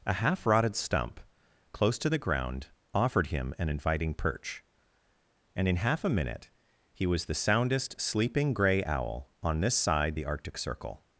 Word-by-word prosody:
A 105 - +1
half 115 - +1
rotted 110 0 +5
stump, - - -1 0.5
close 105 +4 +2
to 155 - +1
the 160 - +2
ground, 65 - -3 0.3
offered - - +3
him 65 +1 -4
an 85 - -1
inviting 80 +1 -1
perch, - - -4 0.9
and 95 0 +1
in 90 -1 +3
half 120 - 0
a - - +3
minute 80 - -2 0.4
he 95 - -2
was 90 -1 +1
the - - -4
soundest 125 +5 +2
sleeping 125 +5 +1
gray 95 -1 +4
owl 65 -3 -4
on 80 -1 0
this - - +3
side 75 +1 +3
the 75 -1 -5
Arctic 75 0 -6
Circle. - - -6
90 Hz, 165 wpm, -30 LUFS, 75-115 Hz, 0.9 s, rotted